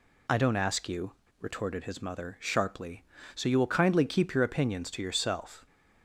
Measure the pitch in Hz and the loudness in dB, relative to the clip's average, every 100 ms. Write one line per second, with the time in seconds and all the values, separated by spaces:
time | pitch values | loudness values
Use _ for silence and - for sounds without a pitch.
0 | _ _ - 120 131 104 95 - - 87 | _ _ -2 2 4 2 0 -2 -4 -6
1 | 98 _ _ _ - - 98 90 85 95 | -6 _ _ _ -10 -6 -4 -4 -8 -8
2 | 95 90 87 98 - 120 98 - 90 87 | -8 -8 -10 -8 0 0 0 -4 -12 -12
3 | _ - - - 127 127 123 - 180 175 | _ -20 -16 -4 2 4 4 4 6 6
4 | 143 - 180 135 123 - 131 92 85 - | 4 2 2 2 2 2 0 -2 -6 -6
5 | 92 - 113 87 - - _ _ _ _ | -4 -2 -2 -4 -6 -20 _ _ _ _